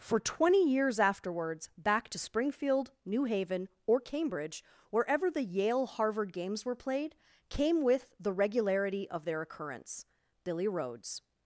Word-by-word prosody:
"For 225 +1 +1
twenty 350 - +5
years 265 -3 +3
afterwards, 170 -5 +1
back 210 +6 +2
to - - -7
Springfield, 270 +2 0
New 225 +9 0
Haven 190 -4 -2 0.2
or 235 +4 +5
Cambridge, 255 - -4 0.3
wherever 280 - +2
the 305 -5 -2
Yale 220 +6 +1
Harvard 215 -4 -1
games 195 +4 -5
were 250 0 -2
played, 275 +5 -4 0.3
came 310 +2 +2
with 255 0 +3
the 200 +2 -1
regularity 200 -1 +1
of 170 -3 -7
their 160 -2 -2
occurrence, 150 -5 -10 0.4
Billy 180 +2 -2
Rhodes. 125 - -5
215 Hz, 140 wpm, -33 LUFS, 185-265 Hz, 0.4 s, twenty